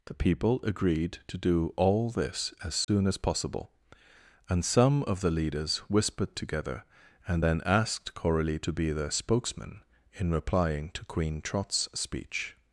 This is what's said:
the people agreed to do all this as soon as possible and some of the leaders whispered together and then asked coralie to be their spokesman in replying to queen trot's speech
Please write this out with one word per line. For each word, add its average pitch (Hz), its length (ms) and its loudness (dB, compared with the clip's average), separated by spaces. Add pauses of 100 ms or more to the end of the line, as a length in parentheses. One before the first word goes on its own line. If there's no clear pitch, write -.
the - 80 -14
people 107 500 2
agreed 87 640 0
to - 100 -8
do 85 380 2
all 104 340 2
this - 440 -4 (100)
as 82 120 -6
soon 101 300 2
as 95 120 2
possible - 540 -4 (800)
and 87 160 2
some 139 380 4
of 95 180 -2
the 90 100 2
leaders 78 460 -2 (120)
whispered - 460 0
together - 480 -6 (440)
and 85 160 2
then 82 240 4
asked 107 480 0
coralie 80 460 0
to - 120 -4
be 80 200 0
their 76 200 -4
spokesman - 720 -4 (320)
in 87 180 -2
replying 80 600 0
to - 140 -10
queen 78 360 -2
trot's - 520 -4
speech - 640 -8 (180)